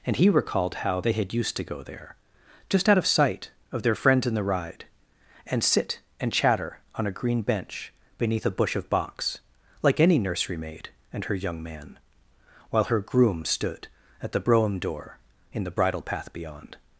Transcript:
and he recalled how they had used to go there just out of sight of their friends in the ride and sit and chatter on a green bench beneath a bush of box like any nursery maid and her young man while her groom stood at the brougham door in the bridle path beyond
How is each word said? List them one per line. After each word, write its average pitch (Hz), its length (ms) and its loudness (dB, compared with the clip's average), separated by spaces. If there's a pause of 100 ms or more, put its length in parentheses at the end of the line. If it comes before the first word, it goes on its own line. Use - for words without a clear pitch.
and 120 100 0
he 180 140 6
recalled 101 460 2
how 92 260 -2
they 117 120 0
had 101 220 -2
used 117 240 -2
to 92 60 -4
go 71 200 -8
there - 320 -14 (540)
just 196 180 2
out 202 100 6
of 180 80 0
sight - 460 0 (200)
of 113 120 -6
their 117 120 4
friends 131 340 4
in 117 80 0
the 107 100 0
ride 90 400 -4 (600)
and 120 180 -2
sit - 360 -2 (200)
and 120 120 -2
chatter 104 460 0 (160)
on 110 120 -2
a 98 60 -2
green 120 300 -2
bench - 500 -4 (260)
beneath 113 280 0
a 107 40 4
bush 101 260 0
of 98 140 -6
box - 500 -2 (420)
like 143 180 2
any 170 180 6
nursery 95 380 -2
maid 80 340 -10 (220)
and 110 140 -6
her 107 80 -2
young 87 280 -4
man 80 360 -12 (720)
while 110 140 4
her 113 160 2
groom 101 440 2
stood - 440 -4 (340)
at 110 100 -6
the 101 80 0
brougham 107 380 2
door 85 400 -6 (340)
in 104 120 -4
the 90 60 -4
bridle 92 320 0
path - 300 -8
beyond 76 440 -12 (240)